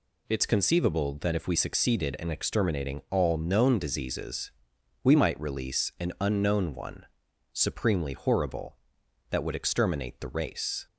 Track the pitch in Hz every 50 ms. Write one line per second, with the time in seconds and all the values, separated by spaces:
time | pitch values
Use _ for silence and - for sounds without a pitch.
0 | _ _ _ _ _ _ 113 107 - - 117 104 95 - 170 175 143 101 78 80
1 | 73 71 71 71 - 87 82 82 - - 87 - - 85 - - - 123 117 98
2 | 76 71 - - 85 85 80 - - - - 110 98 90 76 71 67 69 69 71
3 | _ _ 95 95 90 85 82 78 80 85 92 104 123 135 127 98 78 73 - 76
4 | 65 64 - - 52 55 57 - - - _ _ _ _ _ _ _ _ _ _
5 | _ 127 147 156 107 85 76 - 78 76 67 67 65 65 - - - - _ -
6 | 90 90 - _ 98 101 104 101 101 101 104 104 95 80 65 60 50 50 50 -
7 | - - _ _ _ _ _ _ _ _ _ - - 98 - - - 117 104 90
8 | 80 71 67 - - 127 120 92 76 65 64 55 50 - - _ _ _ _ _
9 | _ _ _ _ _ _ - 87 76 80 71 71 - - - - 113 95 80 71
10 | 65 62 - _ - 62 78 82 80 67 - - - - - - - _ _